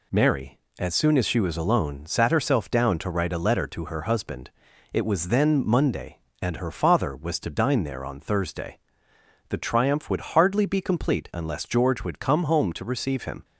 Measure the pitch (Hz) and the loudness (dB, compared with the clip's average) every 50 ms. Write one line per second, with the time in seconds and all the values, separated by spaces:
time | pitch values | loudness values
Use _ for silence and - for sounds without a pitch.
0 | _ _ 101 101 123 139 95 69 67 - - _ _ _ _ - 92 90 - - | _ _ 2 4 4 4 2 0 -4 -12 -16 _ _ _ _ -6 -4 -4 -2 0
1 | - 151 151 135 107 - - 120 101 87 78 82 80 92 117 113 80 73 71 69 | 2 4 4 4 2 2 2 2 2 2 0 0 0 2 2 2 2 0 -4 -8
2 | 71 - - - 117 123 160 160 - - 139 117 - - - 117 123 117 92 80 | -10 -6 0 0 2 2 2 0 2 2 0 0 0 0 0 2 2 2 0 0
3 | - 92 82 85 85 85 87 85 85 104 117 101 76 71 - 85 82 - 85 78 | -2 -4 -2 -2 -2 -2 -2 -2 0 0 0 0 -2 -4 -6 -8 -8 -6 -6 -6
4 | 78 107 117 110 - - 69 64 64 - _ _ _ _ _ _ _ _ - 113 | -2 -2 -2 -2 -4 -8 -10 -10 -12 -16 _ _ _ _ _ _ _ _ -4 -2
5 | 95 107 101 90 - 90 110 131 151 156 156 143 - - 113 127 147 139 98 73 | 0 0 -2 -2 0 0 2 2 4 4 2 2 2 2 2 4 4 2 0 -2
6 | 64 65 - _ _ _ _ _ 92 90 82 76 90 82 - - - 165 180 143 | -8 -10 -16 _ _ _ _ _ -6 -4 -4 -4 -6 -8 -4 0 4 4 4 4
7 | 98 71 67 67 78 85 85 - - 85 73 - 110 131 143 117 82 73 65 65 | 2 -2 -4 -6 -6 -6 -6 -4 -6 -4 -2 0 2 2 2 0 0 -2 -4 -6
8 | 67 69 69 69 - - 107 101 95 82 - - - - - _ _ _ _ _ | -8 -8 -10 -10 -4 -2 0 0 0 -2 -6 -10 -10 -10 -12 _ _ _ _ _
9 | _ _ _ _ _ _ _ _ _ _ - - - - - 117 127 139 143 151 | _ _ _ _ _ _ _ _ _ _ -6 -6 -4 0 2 2 4 4 2 0
10 | - - 98 87 - - - 160 175 190 190 208 208 170 196 190 - - 180 - | 0 -2 -2 -2 -2 2 4 4 4 4 4 0 0 2 0 -2 0 0 -2 0
11 | - - 113 78 - - - 85 82 78 78 - - - - 120 123 131 131 - | 0 0 0 -2 -2 -6 -6 -4 -4 -4 -4 -4 -6 0 2 4 4 4 2 0
12 | - 90 78 _ - - 143 170 175 135 165 156 123 90 82 - 92 107 127 - | -2 -6 -6 _ 0 2 2 2 2 2 2 2 2 0 -2 -4 -6 -6 -6 -4
13 | - 135 135 131 - - 55 - - _ _ | -2 -4 -4 -2 -4 -6 -8 -8 -12 _ _